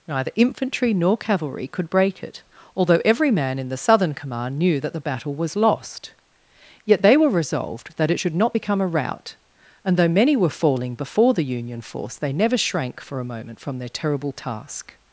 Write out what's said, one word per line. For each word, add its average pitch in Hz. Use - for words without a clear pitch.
Neither 135
infantry 247
nor 185
cavalry 147
could 170
break 190
it, -
although 170
every 254
man 135
in 131
the 131
Southern 196
command 127
knew 165
that 143
the 160
battle 139
was 156
lost. -
Yet 202
they 220
were 311
resolved 160
that 160
it 165
should 160
not 208
become 202
a 185
rout, -
and 180
though 170
many 226
were 185
falling 123
before 220
the 175
Union 120
force -
they 139
never 214
shrank 131
for 135
a 123
moment 113
from 131
their 123
terrible 143
task. -